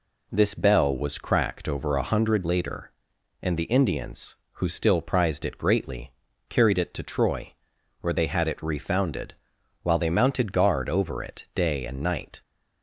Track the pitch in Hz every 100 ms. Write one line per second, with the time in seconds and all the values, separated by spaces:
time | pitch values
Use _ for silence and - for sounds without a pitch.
0 | _ _ _ 104 104 - 101 98 71 65
1 | 71 - - 87 58 - - 71 73 71
2 | 67 107 110 107 85 90 - - - _
3 | _ _ _ _ 92 82 82 127 120 73
4 | 57 - - - _ - 90 - 110 87
5 | - 92 85 78 76 - 82 117 - 64
6 | - _ _ _ _ - 113 92 87 -
7 | - - 110 67 57 _ _ _ _ _
8 | 87 82 80 87 80 - 80 73 - 92
9 | 92 65 57 - _ _ _ _ 87 85
10 | 82 92 127 - 110 87 98 71 64 87
11 | 87 62 52 - - - 85 71 60 67
12 | 82 85 - - _ _ _ _